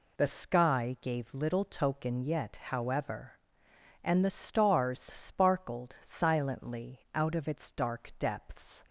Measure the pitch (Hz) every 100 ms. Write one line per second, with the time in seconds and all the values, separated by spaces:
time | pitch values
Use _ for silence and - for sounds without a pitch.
0 | _ - 147 - - 180 170 131 120 127
1 | 135 123 117 135 156 185 202 - 139 135
2 | 165 123 131 160 110 - - 127 120 135
3 | 139 113 123 - _ _ _ - - _
4 | 170 180 190 - - 220 214 156 127 127
5 | - - - - 185 185 - 120 123 -
6 | - - 165 156 139 127 120 120 120 131
7 | _ 156 160 160 151 147 - - 123 117
8 | - - 131 104 - - - - -